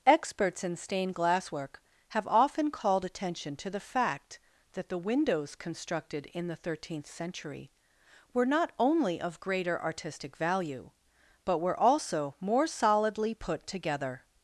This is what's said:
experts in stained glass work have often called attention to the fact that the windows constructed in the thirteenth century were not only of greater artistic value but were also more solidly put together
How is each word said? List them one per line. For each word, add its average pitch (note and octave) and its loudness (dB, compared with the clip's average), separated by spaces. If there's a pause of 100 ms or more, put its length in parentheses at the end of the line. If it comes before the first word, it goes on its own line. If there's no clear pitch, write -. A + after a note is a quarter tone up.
experts A3 4
in F3 -2
stained F#3+ -2
glass F3 2
work C#3+ -8 (280)
have G#3 -2
often C#4+ 4
called F#3+ 2
attention F3 -6
to G3+ -8
the G3 -6
fact - -4 (340)
that - -8
the F#3 -2
windows G3 0
constructed D#3+ -6
in F3 -6
the E3 -6
thirteenth D#3+ -8
century C#3+ -10 (600)
were B3 2
not D4+ 2
only B3 4
of E3+ -6
greater F#3 -2
artistic D#3 -6
value D#3+ -2 (520)
but F3+ 2
were F3 0
also F3+ 2
more A#3+ 2
solidly G#3+ 2
put - -6
together C#3+ -4 (200)